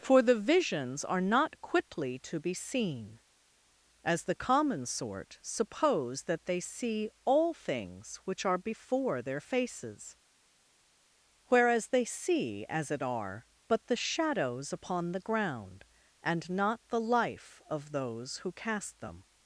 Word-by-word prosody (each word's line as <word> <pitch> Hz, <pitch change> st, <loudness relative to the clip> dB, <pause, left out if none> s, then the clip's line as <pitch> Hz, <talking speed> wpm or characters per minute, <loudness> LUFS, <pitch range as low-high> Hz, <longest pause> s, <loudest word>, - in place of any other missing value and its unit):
For 260 Hz, -1 st, +8 dB
the 250 Hz, +1 st, +7 dB
visions 205 Hz, -, +2 dB
are 185 Hz, 0 st, +1 dB
not 245 Hz, +11 st, +3 dB
quickly 155 Hz, -, -1 dB
to 165 Hz, -, -6 dB
be 175 Hz, +4 st, -3 dB
seen, 135 Hz, -, -3 dB, 0.8 s
as 170 Hz, 0 st, +2 dB
the 185 Hz, -, 0 dB
common 255 Hz, -, +2 dB
sort 105 Hz, -8 st, -5 dB
suppose 210 Hz, -, 0 dB
that 170 Hz, -3 st, -3 dB
they 180 Hz, -1 st, 0 dB
see 215 Hz, +4 st, -3 dB
all 310 Hz, +7 st, +5 dB
things 100 Hz, -, -6 dB
which 190 Hz, 0 st, -3 dB
are 185 Hz, -2 st, +3 dB
before 225 Hz, -, -2 dB
their 135 Hz, +3 st, -4 dB
faces: 250 Hz, -, -4 dB, 1.3 s
whereas 240 Hz, -4 st, +6 dB
they 255 Hz, -1 st, +4 dB
see, 225 Hz, -, -1 dB
as 160 Hz, -2 st, -2 dB
it 145 Hz, -2 st, -2 dB
are, 115 Hz, -3 st, -4 dB, 0.2 s
but 225 Hz, -1 st, +2 dB
the 245 Hz, -, +3 dB
shadows 180 Hz, -, 0 dB
upon 175 Hz, -1 st, -3 dB
the 190 Hz, -, -3 dB
ground 140 Hz, -, -3 dB, 0.4 s
and 165 Hz, +1 st, -1 dB
not 200 Hz, +5 st, +1 dB
the 235 Hz, -, +1 dB
life 230 Hz, -3 st, 0 dB
of 150 Hz, -1 st, -6 dB
those 130 Hz, -2 st, -5 dB
who 185 Hz, -, -6 dB
cast 210 Hz, 0 st, -5 dB
them. 85 Hz, +3 st, -13 dB
185 Hz, 140 wpm, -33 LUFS, -, 1.3 s, For